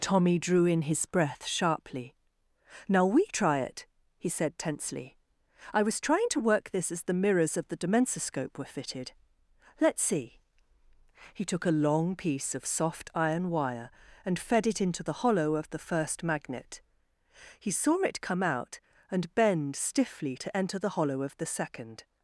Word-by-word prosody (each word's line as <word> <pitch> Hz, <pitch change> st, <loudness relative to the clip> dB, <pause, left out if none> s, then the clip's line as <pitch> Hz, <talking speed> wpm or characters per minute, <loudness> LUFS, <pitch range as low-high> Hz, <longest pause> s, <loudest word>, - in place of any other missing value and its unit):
Tommy 180 Hz, -3 st, +4 dB
drew 175 Hz, +2 st, +4 dB
in 170 Hz, -1 st, +3 dB
his 155 Hz, 0 st, 0 dB
breath 165 Hz, -5 st, 0 dB
sharply. 150 Hz, -6 st, -1 dB, 0.7 s
"Now 185 Hz, -2 st, +6 dB
we 320 Hz, -, +5 dB
try -, -, +2 dB
it," -, -, -7 dB, 0.3 s
he -, -, -4 dB
said -, -, -2 dB
tensely. -, -, -6 dB, 0.6 s
"I 215 Hz, -, +5 dB
was 220 Hz, 0 st, 0 dB
trying 335 Hz, +11 st, +3 dB
to 295 Hz, -, +2 dB
work 215 Hz, -5 st, +2 dB
this 180 Hz, -4 st, -1 dB
as 170 Hz, +1 st, -5 dB
the 185 Hz, -1 st, -1 dB
mirrors 180 Hz, -6 st, +3 dB
of 170 Hz, -, -3 dB
the 170 Hz, -, -7 dB
dimensoscope 175 Hz, -, 0 dB
were 140 Hz, -, -10 dB
fitted. 130 Hz, -2 st, -8 dB, 0.7 s
Let's 315 Hz, -1 st, +4 dB
see." -, -, 0 dB, 0.9 s
He 205 Hz, -, -5 dB
took 180 Hz, 0 st, -2 dB
a 165 Hz, -3 st, +4 dB
long 155 Hz, +5 st, +2 dB
piece 150 Hz, -8 st, -2 dB
of 135 Hz, -, -8 dB
soft 165 Hz, 0 st, -1 dB
iron 165 Hz, +1 st, 0 dB
wire 125 Hz, -6 st, -2 dB, 0.3 s
and 180 Hz, -2 st, -1 dB
fed 230 Hz, +4 st, +2 dB
it 220 Hz, -2 st, +1 dB
into 180 Hz, -3 st, -1 dB
the 160 Hz, -, -5 dB
hollow 180 Hz, -11 st, +3 dB
of 155 Hz, 0 st, -3 dB
the 160 Hz, -, -8 dB
first 160 Hz, +1 st, -2 dB
magnet. 160 Hz, -, -5 dB, 0.8 s
He 205 Hz, -, -4 dB
saw 310 Hz, -, +3 dB
it -, -, -1 dB
come -, -, -1 dB
out -, -, -2 dB, 0.3 s
and 180 Hz, -2 st, -2 dB
bend 170 Hz, -12 st, +3 dB
stiffly 160 Hz, -, -1 dB
to 190 Hz, +9 st, -8 dB
enter 190 Hz, 0 st, -1 dB
the 200 Hz, -2 st, -3 dB
hollow 140 Hz, -5 st, 0 dB
of 140 Hz, +1 st, -6 dB
the 165 Hz, -, -6 dB
second. 115 Hz, -7 st, -7 dB
175 Hz, 170 wpm, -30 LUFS, 155-195 Hz, 0.9 s, Now